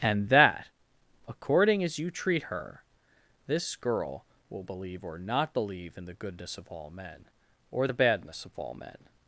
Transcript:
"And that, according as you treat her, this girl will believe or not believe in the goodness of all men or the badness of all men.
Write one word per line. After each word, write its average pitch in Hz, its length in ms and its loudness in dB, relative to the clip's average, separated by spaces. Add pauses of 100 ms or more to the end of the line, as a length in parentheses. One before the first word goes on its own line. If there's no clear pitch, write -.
"And 104 280 2
that, 131 380 8 (600)
according 190 560 4
as 165 160 -2
you 170 100 -2
treat 175 340 0
her, - 380 -8 (680)
this 160 280 -2
girl 87 500 -2 (240)
will 95 140 -8
believe 92 400 -8
or 85 160 -8
not 123 340 -2
believe 95 440 -4
in 90 80 -10
the 87 80 -12
goodness 90 440 -10
of 90 120 -16
all 78 240 -12
men 87 320 -14 (440)
or 131 180 0
the 131 80 0
badness 113 520 2
of - 120 -18
all 62 220 -8
men. - 300 -16 (180)